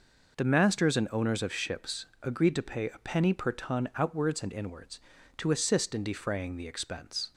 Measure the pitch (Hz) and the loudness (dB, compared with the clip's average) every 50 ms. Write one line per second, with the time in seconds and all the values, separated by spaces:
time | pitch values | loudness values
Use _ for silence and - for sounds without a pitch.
0 | _ _ _ _ _ _ _ - 131 131 135 151 185 208 190 - 175 156 131 127 | _ _ _ _ _ _ _ 0 2 4 6 6 6 6 6 4 2 4 4 4
1 | 110 - - 110 113 113 110 104 107 95 - - - - - - - - - - | 0 2 0 0 2 2 2 0 -2 -4 -4 -4 -4 -4 -4 -6 -6 -8 -8 -8
2 | - _ _ _ - 131 120 - 160 175 156 143 - - - 120 107 113 - - | -10 _ _ _ -6 -6 0 4 4 4 4 2 -6 -4 -4 -4 -4 -4 -6 -10
3 | _ - - 165 165 185 190 - - 131 - - - - 127 123 123 - - - | _ -2 2 4 4 4 2 2 -2 -2 -2 -4 -4 -2 -2 -2 -2 -2 -2 -2
4 | 147 - - 156 147 156 151 - - 98 85 107 104 92 87 80 - _ - - | -2 -2 0 0 0 0 -2 -2 -6 -6 -6 -6 -6 -6 -8 -12 -14 _ -18 -18
5 | _ - - - - - _ - - 160 151 - - - 214 170 - - - 110 | _ -20 -20 -20 -20 -20 _ -4 0 0 2 2 2 2 2 2 2 0 -4 -4
6 | 101 104 101 - - 110 101 95 92 90 90 87 85 82 - - - - 92 82 | -4 -4 -6 -4 -2 -2 -2 -2 -2 -4 -6 -6 -8 -8 -8 -8 -8 -8 -8 -12
7 | - - - - - - _ | -12 -10 -8 -8 -8 -6 _